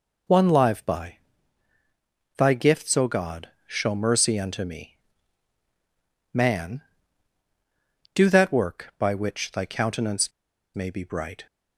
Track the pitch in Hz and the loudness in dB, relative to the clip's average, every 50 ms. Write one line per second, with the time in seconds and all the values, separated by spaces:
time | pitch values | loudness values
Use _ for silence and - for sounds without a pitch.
0 | _ _ _ _ _ - 185 185 190 180 160 139 131 117 107 - _ - 87 82 | _ _ _ _ _ 2 4 4 6 6 6 6 4 4 2 -2 _ -6 -6 -4
1 | 82 87 - _ _ _ _ _ _ _ _ _ _ _ _ _ _ _ _ _ | -8 -14 -18 _ _ _ _ _ _ _ _ _ _ _ _ _ _ _ _ _
2 | _ _ _ _ _ _ _ - 135 135 131 120 - 143 156 - - - - 143 | _ _ _ _ _ _ _ 2 2 2 2 4 4 2 2 2 -2 -2 0 0
3 | 131 120 - 104 87 82 82 85 90 - _ _ _ _ - - - 113 104 104 | 0 0 -2 -4 -6 -6 -10 -12 -14 -18 _ _ _ _ -8 -4 -2 -2 -2 0
4 | 107 113 120 117 - - 113 104 95 95 90 - 95 87 82 76 82 - _ _ | 2 2 2 2 2 0 0 -2 -4 -6 -6 -6 -8 -8 -8 -12 -16 -18 _ _
5 | _ _ _ _ _ _ _ _ _ _ _ _ _ _ _ _ _ _ _ _ | _ _ _ _ _ _ _ _ _ _ _ _ _ _ _ _ _ _ _ _
6 | _ _ _ _ _ _ - 123 123 127 107 87 82 85 117 147 _ _ _ _ | _ _ _ _ _ _ -2 0 2 2 0 -2 -6 -10 -12 -14 _ _ _ _
7 | _ _ _ _ _ _ _ _ _ _ _ _ _ _ _ _ _ _ _ _ | _ _ _ _ _ _ _ _ _ _ _ _ _ _ _ _ _ _ _ _
8 | _ _ _ - 190 196 185 190 190 - - 123 98 85 - - - - _ _ | _ _ _ 2 4 6 6 4 4 4 2 0 0 -2 -6 -12 -20 -20 _ _
9 | 113 101 101 95 104 101 - - - - - 107 95 - - - 113 113 110 - | 0 0 0 -2 -4 -6 -4 -6 -10 -8 -6 -6 -6 -6 -4 -4 -2 -2 -2 -2
10 | 117 107 104 98 - - _ _ _ _ _ _ _ _ _ 98 95 92 92 98 | -4 -4 -2 -4 -4 -6 _ _ _ _ _ _ _ _ _ -8 -8 -8 -8 -10
11 | 90 _ 101 85 78 82 92 - - _ _ _ _ _ _ | -10 _ -8 -8 -8 -8 -12 -16 -20 _ _ _ _ _ _